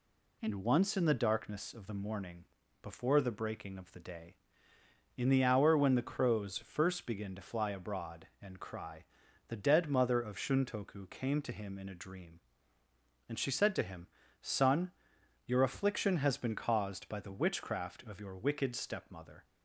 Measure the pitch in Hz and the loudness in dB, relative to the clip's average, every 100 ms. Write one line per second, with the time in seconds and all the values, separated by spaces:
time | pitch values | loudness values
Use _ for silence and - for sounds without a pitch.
0 | _ _ _ _ 110 101 98 143 196 196 | _ _ _ _ -4 0 4 4 4 2
1 | 165 139 113 110 - 104 - 117 98 101 | 2 4 4 2 0 -8 -8 -12 -6 -4
2 | 104 107 90 87 - _ _ _ 107 - | -2 -4 -6 -10 -18 _ _ _ -14 -4
3 | 123 147 127 104 110 107 98 95 90 87 | 4 4 4 -2 -4 -4 -8 -10 -12 -12
4 | 87 85 85 - _ _ _ _ _ _ | -10 -10 -12 -20 _ _ _ _ _ _
5 | _ - 123 131 127 131 151 156 143 127 | _ -2 4 4 6 6 6 6 6 4
6 | - - 127 110 101 - - - 165 175 | 2 0 2 2 0 -8 -6 0 0 0
7 | - 104 101 92 - 113 107 98 90 98 | -6 -4 -4 -8 -6 -2 -2 -2 -4 -4
8 | 85 82 - _ 98 92 - 104 82 80 | -6 -10 -16 _ -14 -12 -10 -8 -8 -12
9 | - _ _ _ _ 107 139 156 160 135 | -18 _ _ _ _ -2 4 4 4 2
10 | 123 123 113 98 - 135 127 107 101 101 | 4 2 0 -8 0 0 2 -4 -8 -12
11 | 95 - 131 147 - 92 104 98 98 90 | -12 -6 -2 -2 -2 -8 -8 -8 -8 -10
12 | 95 95 85 82 _ _ _ _ _ _ | -12 -12 -14 -18 _ _ _ _ _ _
13 | _ _ - 113 - - 208 180 98 90 | _ _ -10 -4 -2 2 2 2 -2 -6
14 | 87 _ _ _ - - 131 151 180 _ | -12 _ _ _ -8 4 4 4 0 _
15 | _ _ _ _ - 127 131 - 202 202 | _ _ _ _ -2 2 2 2 0 2
16 | 196 175 139 - 120 107 - 110 98 - | 0 4 2 2 -2 -2 0 2 0 -6
17 | - 104 98 98 170 - - 98 90 - | -6 -6 -6 -2 -2 -2 -4 -4 -4 -8
18 | 110 95 101 95 120 147 135 120 - 95 | -14 -10 -10 -2 -2 0 -2 -2 -6 -8
19 | - 82 80 85 _ _ | -8 -14 -14 -18 _ _